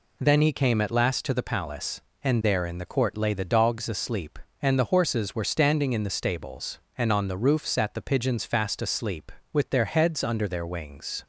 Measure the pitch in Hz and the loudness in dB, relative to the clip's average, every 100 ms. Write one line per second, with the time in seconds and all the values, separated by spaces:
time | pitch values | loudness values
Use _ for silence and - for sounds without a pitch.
0 | _ _ 135 147 156 - 131 110 104 117 | _ _ 4 6 4 4 2 4 2 2
1 | 123 127 - 123 - 104 80 73 - - | 2 0 -2 -2 -2 -4 -4 -6 -8 -10
2 | _ _ 135 120 107 92 85 87 90 - | _ _ 0 2 2 2 0 -4 -4 0
3 | 113 104 107 98 90 113 113 117 - 110 | 0 0 0 0 2 4 4 0 -6 -6
4 | - 110 78 - - _ 139 135 117 185 | -4 -4 -4 -12 -16 _ 0 2 4 2
5 | 175 120 104 - 101 - 147 151 143 117 | 2 0 -2 -4 -2 2 2 2 0 0
6 | 104 - 104 85 69 65 - - _ - | -2 -2 -2 -4 -6 -10 -10 -12 _ -2
7 | 117 104 101 92 127 156 - - 104 - | 0 2 0 0 2 2 0 -2 -2 -4
8 | - 135 123 117 - 113 104 - 101 - | -2 0 0 -2 -2 -2 -2 -4 -4 -2
9 | 110 82 - - _ 151 - 131 113 165 | -4 -4 -8 -18 _ -2 0 0 2 2
10 | 170 156 117 113 104 87 85 87 76 73 | 2 0 -2 -2 -2 -2 -4 -6 -8 -12
11 | - - | -10 -10